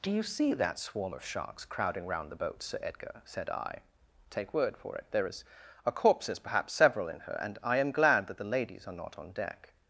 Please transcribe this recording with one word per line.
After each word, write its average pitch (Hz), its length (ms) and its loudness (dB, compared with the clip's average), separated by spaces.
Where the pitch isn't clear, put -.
"Do - 80 -2
you 214 140 2
see 285 300 0
that 92 260 0
swarm 95 340 -4
of 65 140 -12
sharks - 400 -6
crowding 90 400 -2
round 80 260 -4
the 85 40 -10
boat, - 280 -4
Sir - 200 -6
Edgar?" - 420 -8
said - 260 -6
I. - 300 -6
"Take 101 240 -4
word 135 240 2
for - 180 -8
it, - 140 -8
there 98 160 2
is - 200 -4
a 120 60 4
corpses - 480 4
perhaps - 340 0
several 107 340 6
in - 140 -8
her, - 200 -6
and 104 220 -4
I 120 140 2
am 139 140 2
glad 135 360 6
that 98 100 -10
the 104 60 -6
ladies 113 440 -4
are 90 60 -8
not 87 240 -10
on 78 140 -12
deck. - 400 -6